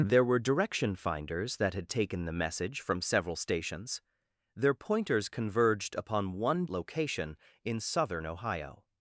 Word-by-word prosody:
There 125 +5 +7
were 125 0 +4
direction 135 - +2
finders 85 - -3
that 100 -3 +2
had 95 -3 -6
taken 95 -4 -1
the 80 - -4
message 85 - -2
from 95 -2 -1
several - - +2
stations; 85 - -3 0.5
their 140 +1 +5
pointers 200 - +1
converged 110 -2 +2
upon 105 -4 -1
one 155 - +1
location 135 - -3 0.3
in 115 0 -2
southern 85 -6 0
Ohio. 80 +2 -6
105 Hz, 140 wpm, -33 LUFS, 85-125 Hz, 0.5 s, There